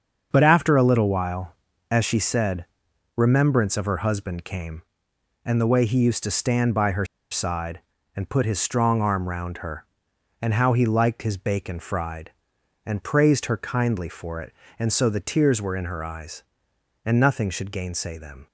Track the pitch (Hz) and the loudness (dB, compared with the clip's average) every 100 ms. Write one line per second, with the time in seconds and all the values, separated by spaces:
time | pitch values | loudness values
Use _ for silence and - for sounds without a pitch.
0 | _ _ _ - 151 170 - 143 123 117 | _ _ _ 4 6 6 6 4 6 4
1 | 104 95 90 90 90 _ _ _ _ 117 | 2 0 -2 -6 -8 _ _ _ _ 0
2 | 110 110 - 123 104 90 - _ _ _ | 2 -2 0 0 0 -2 -8 _ _ _
3 | _ - 120 135 147 131 101 - 101 90 | _ 0 4 4 4 2 0 -2 -2 -2
4 | 110 104 95 87 - 95 82 80 _ _ | -2 -2 -4 -8 -8 -8 -8 -12 _ _
5 | _ _ _ _ - 117 113 127 117 127 | _ _ _ _ -2 0 4 4 4 2
6 | 120 113 104 - - 123 120 107 104 95 | 2 0 -4 -4 -2 0 0 2 0 0
7 | 95 _ _ - 90 85 85 85 _ _ | -6 _ _ -6 -4 -4 -6 -10 _ _
8 | _ - 95 139 113 101 - 123 117 113 | _ -8 -4 -2 0 -2 -2 0 2 2
9 | 104 95 90 87 87 85 82 76 _ _ | 0 0 -2 -6 -6 -8 -8 -10 _ _
10 | _ _ _ _ 117 110 127 123 117 110 | _ _ _ _ -2 0 2 2 2 2
11 | 117 117 110 95 - 101 - 85 - 92 | 2 0 -6 -4 -2 -4 -4 -10 -6 -6
12 | 82 82 78 _ _ _ _ _ - 104 | -6 -10 -14 _ _ _ _ _ -6 -6
13 | - 147 151 139 - 113 - 123 120 101 | 0 4 4 4 0 -4 -2 0 0 0
14 | 85 - 85 82 71 _ - - 113 - | -4 -8 -8 -8 -10 _ -20 -4 -2 2
15 | 120 104 - 156 147 110 98 92 87 85 | 0 0 -2 2 2 2 -2 -4 -6 -6
16 | 80 80 78 - _ _ _ _ _ _ | -8 -10 -14 -18 _ _ _ _ _ _
17 | 110 120 135 - 101 - 98 98 90 87 | 0 4 2 2 -6 -4 -8 -6 -8 -8
18 | 87 82 76 67 69 | -10 -12 -16 -18 -20